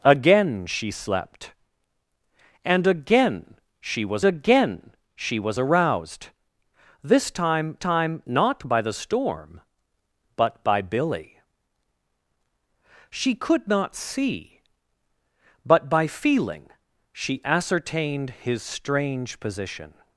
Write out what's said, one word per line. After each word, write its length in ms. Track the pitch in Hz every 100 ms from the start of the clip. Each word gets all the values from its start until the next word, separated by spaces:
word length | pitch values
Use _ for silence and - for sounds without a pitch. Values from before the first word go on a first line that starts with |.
Again 600 | 143 143 135 208 190 104
she 240 | 87 - 107
slept. 640 | - - 95 - _ - _ _ _ _ _ _ _ _ _ _ _
And 220 | 165 185 185
again 680 | 175 139 233 247 95 - - _ _
she 240 | - -
was 220 | 104 104
again 640 | 196 165 208 262 180 90 - _ _
she 240 | - - 113
was 220 | 104 110
aroused, 720 | 131 175 170 98 82 - - _ _ _ _ _ _ _
this 280 | 143 269 -
time 460 | - 170 160 156 -
time 440 | 180 170 160 160 -
not 420 | 123 226 269 123
by 140 | 117
the 100 | 110
storm, 680 | 104 - 233 262 78 76 82 _ _ _ _ _ _ _ -
but 260 | 113 -
by 180 | 110 101
Billy. 560 | 92 110 160 87 78 _ _ _ _ _ _ _ _ _ _ _ _ _ _ _ _ - _
She 240 | - 262
could 320 | 233 - 330 202
not 300 | 202 190 -
see, 640 | - - 269 104 - _ _ _ _ _ _ _ _ _ _ _
but 240 | 123 165 139
by 180 | 160 160
feeling 600 | - 294 277 113 78 - _ _ _ _
she 280 | - - 135
ascertained 840 | - 165 - 175 - 160 151 143 135 -
his 200 | 123 120
strange 760 | - - - 143 143 131 123 -
position. 580 | 107 98 95 - 78 _ _